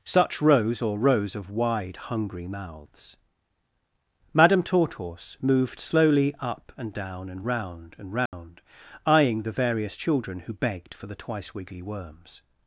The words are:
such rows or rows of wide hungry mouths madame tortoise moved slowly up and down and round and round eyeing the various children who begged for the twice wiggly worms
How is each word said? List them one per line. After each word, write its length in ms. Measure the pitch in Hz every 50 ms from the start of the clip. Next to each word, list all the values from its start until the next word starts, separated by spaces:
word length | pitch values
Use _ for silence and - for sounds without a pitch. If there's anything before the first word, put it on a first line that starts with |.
| _
such 380 | - - 185 170 - - -
rows 400 | 151 156 147 123 107 110 120 -
or 160 | 120 110 104
rows 380 | 104 117 139 131 107 104 98 -
of 140 | 107 90 90
wide 480 | 101 110 120 117 117 110 95 92 85
hungry 500 | - - - 123 110 107 101 92 90 87
mouths 680 | 92 98 98 98 85 78 78 73 - _ - - - - _ _ _ _ _ _ _ _ _ _ _ _ _ _ _ _ _ _ _ _ _ _ _ -
madame 300 | 151 160 170 196 190 175
tortoise 760 | - 185 180 165 - - - 95 85 85 - - - - _
moved 380 | - 135 135 131 131 120 - -
slowly 540 | - - - 160 160 156 147 143 139 143 139 -
up 320 | - 123 113 - _ - -
and 160 | - 123 110 -
down 360 | 107 95 95 92 92 92 92
and 160 | 92 92 98
round 520 | 120 123 117 104 90 87 82 82 82 -
and 160 | - 101 92 101
round 480 | 120 127 117 - 87 82 85 85 - _ _ - - - - - - _
eyeing 360 | 156 151 160 147 127 110 110
the 100 | 107 120
various 460 | 104 - 127 120 117 113 107 98 -
children 440 | - - 165 151 131 117 - 92 92
who 140 | - - 107
begged 400 | - - 117 98 87 _ - -
for 140 | - -
the 80 | 101 101
twice 380 | - - - 113 101 - - -
wiggly 280 | 104 92 - 95 90
worms 600 | 90 101 104 101 90 80 78 85 87 - - - _ _ _ _ _